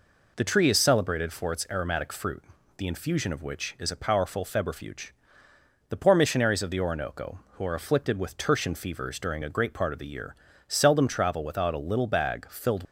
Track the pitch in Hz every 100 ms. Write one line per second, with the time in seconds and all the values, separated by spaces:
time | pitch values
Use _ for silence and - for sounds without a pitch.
0 | _ _ _ - 110 202 165 104 - 117
1 | 92 85 82 - 87 82 - 98 87 82
2 | 71 - 98 - - - _ - 92 85
3 | - 170 104 73 71 71 - - 87 90
4 | - 104 92 98 92 107 87 - 53 -
5 | - _ _ - - _ _ _ _ 104
6 | 190 180 156 131 113 101 92 92 90 80
7 | 62 - - 92 _ - 92 82 - 143
8 | - 98 90 - - 156 - 85 92 78
9 | 65 - 92 78 76 - 117 - 87 71
10 | 73 67 50 - _ - _ - 143 151
11 | 131 - 90 82 76 90 87 76 78 113
12 | 120 92 71 60 - - 123 101 92